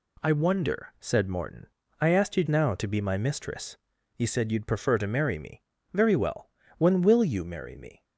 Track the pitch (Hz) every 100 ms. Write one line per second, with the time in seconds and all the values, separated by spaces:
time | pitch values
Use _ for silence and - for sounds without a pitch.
0 | _ - 156 151 165 196 139 67 - _
1 | - 113 95 90 62 - - _ _ _
2 | 156 180 202 - 156 151 147 95 101 104
3 | 101 95 120 147 - - - - _ _
4 | _ - 120 123 110 110 - 107 - 110
5 | 101 120 151 80 55 - _ _ _ 185
6 | 220 165 85 - - _ _ _ 170 185
7 | 180 240 202 98 85 85 62 65 60 -
8 | _